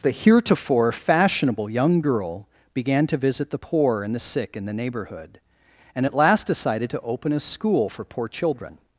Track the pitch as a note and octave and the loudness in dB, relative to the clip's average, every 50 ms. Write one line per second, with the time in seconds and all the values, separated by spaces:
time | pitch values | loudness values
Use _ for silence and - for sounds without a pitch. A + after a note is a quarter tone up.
0 | - C#3 B2 - - G#3+ A3+ A#3+ A#3 - F#3 - - - C#3 A#2 A#2 A#2 A2+ - | 0 0 -2 4 6 6 6 6 6 2 -2 -2 0 0 2 2 2 0 -2 -2
1 | - - D#3 E3 F#3+ F#3 - - D#3 C3 A2 A2 G#2 G#2 A2 A#2+ C3 E3 F3 E3+ | 0 2 4 4 4 2 2 0 0 0 0 -2 -6 -4 -2 0 2 4 2 2
2 | D3+ D3 B2+ G#2+ F#2+ E2+ E2+ G2 G#2+ _ _ _ _ _ _ C3 A#2 C3+ C3+ C#3 | 2 0 0 0 -2 -6 -8 -10 -14 _ _ _ _ _ _ -4 -2 0 2 2
3 | D#3 D3+ E3 C#3 B2 C3+ B2+ - D3 - - C#3 - - - D#3+ D3 C3 A2+ G#2 | 2 0 0 0 0 0 0 0 -6 -6 -6 -10 -6 -2 0 2 2 2 2 0
4 | G2+ G#2 A2+ A#2+ - - - C#3 A2 - - G#2+ G2 G#2 G#2 G#2+ A#2+ B2+ A#2+ A#2 | -2 -4 -4 -4 -6 -4 -4 -4 -6 -6 -8 -8 -8 -6 -6 -6 -6 -6 -6 -8
5 | F#2+ - G2+ E2 D#2+ E2 - - _ _ _ _ _ _ _ _ _ - _ B2+ | -10 -10 -12 -16 -16 -18 -20 -20 _ _ _ _ _ _ _ _ _ -10 _ -2
6 | B2+ C#3 - C#3 D3+ E3+ G#3+ G#3+ - - D#3+ - - C3+ A2 G#2+ A#2+ A#2+ - - | -2 0 2 4 4 4 4 2 2 -2 -4 -2 0 -2 -2 -2 -2 -4 -6 -8
7 | - A#2 A#2+ B2 - D#3 D3 D3 - - - - - A3 G3+ C#3 G#2+ F#2 - - | -4 -6 -6 -4 -2 -4 -4 -2 -4 -6 -8 -4 0 2 2 2 2 0 -4 -10
8 | G2+ _ - - A#2 A2 - - F3 E3 C#3 A#2 F#2 D2 D#2 _ _ _ _ | -14 _ -8 -8 -8 -8 -4 -2 -2 -2 -2 -4 -10 -16 -16 _ _ _ _